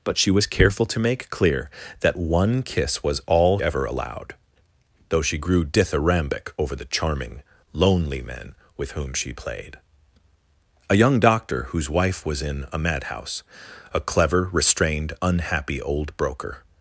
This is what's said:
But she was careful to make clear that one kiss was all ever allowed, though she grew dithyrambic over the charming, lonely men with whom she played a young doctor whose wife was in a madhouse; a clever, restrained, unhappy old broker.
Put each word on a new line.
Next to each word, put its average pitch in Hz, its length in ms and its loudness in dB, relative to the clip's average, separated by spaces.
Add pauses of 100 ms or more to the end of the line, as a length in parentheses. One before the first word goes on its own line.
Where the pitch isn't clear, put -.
But 90 140 -2
she - 140 2
was 98 160 2
careful 98 400 4
to - 120 -4
make 120 300 -2
clear 73 400 0 (300)
that 82 160 0
one 90 480 2
kiss - 400 -4
was 73 240 0
all 87 340 4
ever 69 240 0
allowed, 62 480 -8 (760)
though 82 120 2
she 80 160 -2
grew 85 280 2
dithyrambic 80 920 0
over 71 180 -2
the 65 100 -10
charming, 67 560 -4 (320)
lonely 82 480 2
men 60 340 -12 (200)
with 71 160 -6
whom 67 220 -6
she - 200 -6
played - 440 -10 (1120)
a 98 60 6
young 120 240 6
doctor 110 520 4
whose 76 180 -2
wife 90 360 0
was 73 160 -2
in 71 300 -6
a - 60 -6
madhouse; 78 680 -4 (500)
a 78 60 0
clever, 87 540 2
restrained, 78 580 0 (100)
unhappy 85 600 -2
old 73 340 -4
broker. - 480 -6 (180)